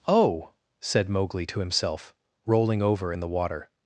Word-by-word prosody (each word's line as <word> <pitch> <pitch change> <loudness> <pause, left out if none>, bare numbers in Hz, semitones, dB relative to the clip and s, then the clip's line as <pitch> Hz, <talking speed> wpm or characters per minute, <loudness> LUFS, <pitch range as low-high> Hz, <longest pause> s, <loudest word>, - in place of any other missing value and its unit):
"Oh!" 80 0 +4 0.3
said 100 -2 +1
Mowgli 95 -3 -2
to 105 - -5
himself, 90 -2 -1 0.3
rolling 110 -1 +3
over 100 -4 +1
in 85 +1 -5
the 85 - -4
water. 90 0 -4
95 Hz, 155 wpm, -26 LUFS, 85-105 Hz, 0.3 s, Oh